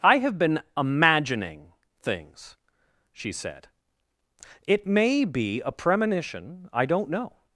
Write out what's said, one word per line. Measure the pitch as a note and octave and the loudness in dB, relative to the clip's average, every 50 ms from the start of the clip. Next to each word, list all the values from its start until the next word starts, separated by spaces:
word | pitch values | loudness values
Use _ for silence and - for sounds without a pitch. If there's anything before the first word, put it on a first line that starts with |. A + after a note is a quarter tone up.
| - | 6
"I | F#3+ B3+ C#4+ | 6 4 6
have | - C#4+ G3+ | 2 -2 0
been | D#3+ F3 D#3+ D#3 D#3 - _ _ | 0 2 2 2 0 -4 _ _
imagining | C#3+ C#3 C3+ C#3 D3 D#3+ D#3+ D#3 D#3 D3+ B2+ C3 G#2+ G2 E2+ D#2 D2+ D2+ - _ _ _ _ _ _ | -2 -2 0 2 4 4 4 4 4 0 -2 -4 -4 -4 -6 -10 -14 -20 -20 _ _ _ _ _ _
things," | - - G2+ E2+ D2+ D2 _ - - - - _ _ _ _ _ _ _ _ _ _ _ | -4 -4 -4 -4 -6 -16 _ -20 -20 -20 -20 _ _ _ _ _ _ _ _ _ _ _
she | _ - - G#2+ | _ -10 -10 -8
said. | F2 - - F2+ C#2+ C2+ - _ _ _ _ _ _ _ _ _ _ _ _ _ _ _ - - - _ _ | -8 -8 -10 -10 -12 -12 -20 _ _ _ _ _ _ _ _ _ _ _ _ _ _ _ -20 -20 -20 _ _
"It | - G3 G3+ G#3 | 0 0 0 2
may | F#3+ G3+ G#3 A3 A#3+ C#4 C#4+ C#4 | 0 2 2 2 2 2 0 0
be | F3+ B2+ C3 A2 G2+ G2+ A#2 | 0 0 -2 -2 0 -2 -4
a | - C#3 | -4 -6
premonition, | - - - E3+ F#3 G#3 A3 - G3 F3+ D#3 - - F2+ F2 A#2 F3 F#3 F3+ - - | -8 -2 2 2 2 2 2 0 0 -2 -4 -6 -12 -12 -12 -14 -16 -18 -18 -6 -2
I | A#2+ B2+ | 0 2
don't | C3+ E3+ F#3 D3 C3+ | 2 0 -2 0 -4
know. | D#3+ G#3+ B3 - _ _ _ _ _ | -4 -6 -6 -8 _ _ _ _ _